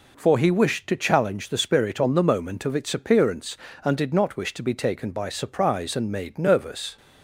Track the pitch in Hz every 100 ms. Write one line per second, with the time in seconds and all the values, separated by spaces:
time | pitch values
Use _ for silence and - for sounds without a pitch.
0 | _ - 170 135 170 180 190 - - 175
1 | - 156 104 98 - 127 - 156 107 -
2 | 131 151 170 104 87 101 143 143 - -
3 | - 220 127 85 - - - - 143 139
4 | 143 170 202 - - - 127 120 120 95
5 | 104 95 104 - - - 190 101 85 127
6 | 110 101 85 - 180 165 80 - - -
7 | _ _